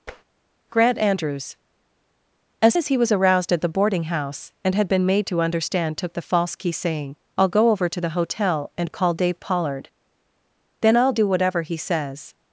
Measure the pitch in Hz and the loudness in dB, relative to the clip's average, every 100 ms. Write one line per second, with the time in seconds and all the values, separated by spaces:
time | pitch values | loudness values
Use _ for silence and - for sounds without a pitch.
0 | - - _ _ _ _ _ 226 233 240 | -18 -20 _ _ _ _ _ 2 2 2
1 | 208 190 151 139 - - _ _ _ _ | 0 0 -2 -6 -10 -18 _ _ _ _
2 | _ _ _ _ _ _ 226 349 - 262 | _ _ _ _ _ _ 4 4 0 0
3 | 233 202 190 185 180 170 165 175 208 185 | 2 4 4 4 2 0 0 0 0 0
4 | 160 165 143 143 - _ 190 190 196 185 | -2 -4 -4 -10 -16 _ -2 0 2 2
5 | 180 196 196 170 165 165 - 180 160 156 | 2 2 0 0 0 -2 -2 -2 -2 -4
6 | 175 - - 175 175 - 175 - 170 156 | -6 -8 -2 0 0 -4 -6 -4 -4 -4
7 | 143 139 _ - 190 208 233 202 175 - | -8 -12 _ 0 2 4 2 2 -2 -2
8 | 165 170 170 - 202 156 - - 170 - | -4 -2 -4 -2 -2 0 -4 -6 -6 0
9 | 180 165 180 175 - 180 156 135 - _ | -2 0 -2 -2 -4 -2 -2 -6 -10 _
10 | _ _ _ _ _ _ _ _ 220 240 | _ _ _ _ _ _ _ _ 2 4
11 | 262 226 202 185 185 180 160 165 - 165 | 2 2 0 2 0 -2 -4 -8 -4 -4
12 | 143 135 - _ _ | -4 -10 -16 _ _